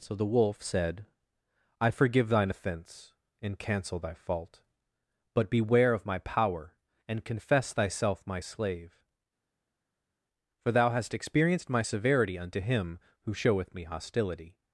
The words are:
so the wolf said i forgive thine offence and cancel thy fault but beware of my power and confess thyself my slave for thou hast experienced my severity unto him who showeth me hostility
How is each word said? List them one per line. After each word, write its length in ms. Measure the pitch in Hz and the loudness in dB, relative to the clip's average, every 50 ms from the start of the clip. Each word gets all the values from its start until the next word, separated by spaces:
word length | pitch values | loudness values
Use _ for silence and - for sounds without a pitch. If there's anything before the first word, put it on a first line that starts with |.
so 140 | - - 107 | -8 -8 -2
the 100 | 98 107 | 0 0
wolf 380 | 104 113 123 113 104 104 - - | 4 4 4 4 4 2 -4 -8
said 420 | - - 95 85 85 87 92 104 _ _ _ _ _ _ _ _ _ _ _ _ _ _ _ | -2 0 0 0 0 -2 -6 -14 _ _ _ _ _ _ _ _ _ _ _ _ _ _ _
i 120 | 117 117 | 0 0
forgive 380 | - - 143 120 117 131 120 110 | 4 2 2 4 4 2 2 4
thine 200 | 117 107 101 | 2 2 2
offence 680 | 95 95 - - 98 85 82 82 - - - - - _ _ _ _ _ _ | 2 -2 -4 -6 -6 -6 -6 -10 -16 -20 -20 -20 -20 _ _ _ _ _ _
and 180 | - 104 98 - | -8 -8 -8 -6
cancel 400 | - - 104 98 92 - 92 87 | -4 -4 -4 -4 -4 -6 -8 -6
thy 140 | 92 92 87 | -6 -8 -10
fault 500 | _ _ - 90 85 85 - - _ _ _ _ _ _ _ _ _ _ _ _ _ _ _ _ | _ _ -4 -4 -4 -4 -10 -18 _ _ _ _ _ _ _ _ _ _ _ _ _ _ _ _
but 160 | 117 110 - | -2 0 2
beware 440 | - 117 110 107 120 120 123 123 117 | 2 0 2 4 4 4 6 4 2
of 120 | 104 - | 0 -2
my 140 | 101 95 90 | -4 -6 -6
power 580 | _ - - 113 113 104 87 80 76 78 _ _ _ _ _ _ _ | _ -4 0 0 0 0 0 -4 -10 -14 _ _ _ _ _ _ _
and 200 | - 110 110 - | -8 -8 -8 -6
confess 480 | - 120 104 - - 147 139 123 - - | -6 -8 -8 0 2 2 2 2 0 -2
thyself 520 | - 104 95 - - 117 104 98 - _ | 0 0 0 0 0 0 -2 -2 -2 _
my 140 | - 95 | -8 -8
slave 680 | 90 - - - - 110 98 90 85 85 82 _ _ _ _ _ _ _ _ _ _ _ _ _ _ _ _ _ _ _ _ _ _ _ _ _ _ _ _ _ _ _ _ _ _ | -8 -8 -10 -6 -4 -4 -4 -4 -6 -10 -18 _ _ _ _ _ _ _ _ _ _ _ _ _ _ _ _ _ _ _ _ _ _ _ _ _ _ _ _ _ _ _ _ _ _
for 100 | _ 123 | _ 2
thou 200 | 113 120 120 120 | 4 4 4 4
hast 240 | 117 123 113 - - | 2 0 -4 -4 -8
experienced 560 | 117 - - - 151 160 170 180 175 - - | -8 -8 0 2 2 4 4 2 0 -2 -2
my 120 | 127 117 | -2 -2
severity 560 | 110 - - 107 101 131 143 131 113 95 90 | 0 -2 -4 0 2 2 4 4 2 0 -2
unto 240 | 87 87 87 - 101 | -8 -10 -6 -6 -4
him 380 | 90 117 131 113 92 85 85 87 _ _ _ _ | 0 0 0 0 0 -2 -8 -12 _ _ _ _
who 100 | _ 110 | _ -8
showeth 400 | 104 - - 127 104 95 87 _ | -6 0 2 2 2 2 -2 _
me 120 | - 92 82 | -10 -12 -10
hostility 760 | 80 82 80 - - - 117 107 92 85 80 80 82 _ _ _ _ | -8 -10 -10 -10 -4 -2 -2 -2 -2 -4 -8 -12 -20 _ _ _ _